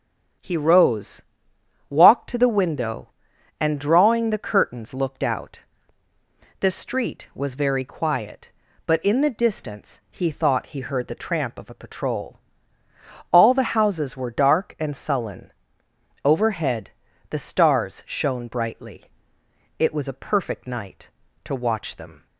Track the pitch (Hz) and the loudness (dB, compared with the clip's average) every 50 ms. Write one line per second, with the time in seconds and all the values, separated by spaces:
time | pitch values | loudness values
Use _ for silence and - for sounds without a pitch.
0 | _ _ _ _ _ _ _ _ _ - 175 160 147 160 170 185 175 139 113 107 | _ _ _ _ _ _ _ _ _ -4 -4 0 2 4 6 6 6 6 2 -2
1 | 95 - - - _ _ _ _ _ _ _ _ _ _ _ _ _ _ 143 143 | -4 -6 -8 -8 _ _ _ _ _ _ _ _ _ _ _ _ _ _ 4 8
2 | 170 196 247 - _ - - 226 240 247 214 202 185 170 156 131 117 113 113 123 | 8 8 8 6 _ -8 0 2 2 2 4 2 0 0 0 -2 -4 -4 -6 -8
3 | 120 _ _ _ _ _ _ _ _ _ _ _ 151 151 151 143 139 147 160 175 | -12 _ _ _ _ _ _ _ _ _ _ _ -2 -2 -2 -2 0 2 4 6
4 | 196 220 233 233 233 226 214 214 - - - 202 - - - 120 110 - - 131 | 6 4 2 2 0 -2 -2 -4 -6 -2 0 0 0 0 -4 -12 -10 -10 -4 -4
5 | 135 131 _ _ 139 120 113 - 76 - - - _ _ _ _ _ _ _ _ | -4 -4 _ _ -2 -2 -2 -4 -8 -14 -18 -20 _ _ _ _ _ _ _ _
6 | _ _ _ _ _ _ _ _ _ _ _ _ - 190 185 - - - - 262 | _ _ _ _ _ _ _ _ _ _ _ _ -2 -2 -2 -2 -6 -4 -4 -2
7 | 247 160 - - - _ _ - 139 139 127 135 147 139 135 131 131 - - - | -2 -2 -6 -10 -16 _ _ -6 -6 -6 -2 -2 0 0 0 -2 -4 -6 -6 -4
8 | 165 156 147 123 107 101 - _ - - _ _ _ _ _ _ _ - 160 160 | -2 -2 -2 -2 -6 -10 -14 _ -20 -20 _ _ _ _ _ _ _ -2 0 2
9 | - 196 214 262 294 294 220 - 233 226 - - - - 104 101 _ - - - | 2 0 2 2 0 0 0 0 0 0 0 -2 -6 -8 -12 -8 _ -8 -8 -8
10 | _ _ _ - 185 165 - - 165 147 131 120 - - - 139 123 - 139 127 | _ _ _ -4 -4 -4 -2 0 0 2 2 0 -2 -6 -8 -8 -6 -4 -4 -4
11 | 123 - 120 _ - - 180 160 139 117 _ - 107 - 120 _ - - - - | -4 -4 -8 _ -6 -4 -2 -2 -2 -4 _ -12 -14 -14 -16 _ -16 -14 -10 -6
12 | - 131 120 104 95 62 - _ _ _ _ _ _ _ _ _ _ _ _ _ | -4 -4 -4 -4 -6 -10 -16 _ _ _ _ _ _ _ _ _ _ _ _ _
13 | - - - - - _ - 175 190 240 254 269 247 - - 226 214 208 185 160 | -20 -20 -20 -20 -4 _ 6 6 6 6 4 2 0 0 0 2 2 2 0 -2
14 | 147 131 - 135 127 120 110 - 139 139 151 180 196 - - _ 156 147 143 - | -4 -4 -4 -6 -6 -4 0 2 4 4 4 4 0 -8 -8 _ -4 -2 -2 -4
15 | - - 143 127 117 107 90 - - - _ _ _ _ _ _ _ _ _ _ | -2 0 -2 -2 -2 -6 -8 -10 -14 -20 _ _ _ _ _ _ _ _ _ _
16 | _ _ _ _ - 143 156 165 214 220 202 156 160 135 120 113 101 - _ _ | _ _ _ _ 2 2 2 4 2 -2 0 0 -2 -2 -2 -2 -6 -12 _ _
17 | _ _ _ _ _ _ - 151 - - - - 170 156 139 120 104 95 - - | _ _ _ _ _ _ -6 -4 -4 -2 2 4 4 4 4 2 0 -2 -6 -10
18 | - - - - - 139 131 123 120 117 - 123 117 117 - _ - 113 90 - | -10 -6 -6 -2 -2 -2 -2 -2 -6 -6 -4 -4 -4 -4 -4 _ -16 -16 -16 -18
19 | - _ _ _ _ _ _ _ _ _ _ _ _ _ _ _ 160 156 - 151 | -20 _ _ _ _ _ _ _ _ _ _ _ _ _ _ _ -2 0 0 -2
20 | 131 139 127 _ - - - 196 - - 113 _ _ 123 123 120 101 95 - _ | -4 -4 -6 _ -6 -2 -2 -2 -2 -2 -8 _ _ -8 -6 -6 -8 -10 -14 _
21 | - - _ _ _ _ _ _ _ - 143 123 120 120 113 107 - - - - | -20 -20 _ _ _ _ _ _ _ -8 -6 -2 0 -2 -2 -2 -4 -10 -10 -10
22 | 82 80 78 71 _ _ _ | -14 -16 -16 -20 _ _ _